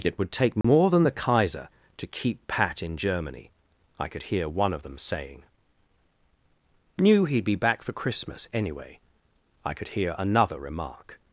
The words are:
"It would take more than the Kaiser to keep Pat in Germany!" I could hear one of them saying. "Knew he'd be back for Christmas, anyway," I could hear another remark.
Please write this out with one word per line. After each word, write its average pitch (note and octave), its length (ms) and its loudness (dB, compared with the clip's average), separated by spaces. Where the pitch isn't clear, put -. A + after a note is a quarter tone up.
"It E2+ 140 0
would F#2+ 140 0
take B2 260 2
more D3 320 6
than F3 140 6
the D3 100 4
Kaiser G2+ 560 0
to - 80 -8
keep - 420 -4
Pat - 340 0
in E2 140 -6
Germany!" D#2 560 -4
I D2+ 100 -6
could - 160 -10
hear F2 240 -2
one F#2 240 0
of D2+ 120 -8
them C#2 140 -14
saying. C#2 460 -6
"Knew G3+ 280 6
he'd C3+ 180 0
be G2+ 140 0
back A2+ 260 0
for - 100 -8
Christmas, - 600 -6
anyway," D2 480 -6
I D2 100 -4
could - 140 -10
hear F2 280 -2
another G2+ 440 0
remark. C#2+ 580 -10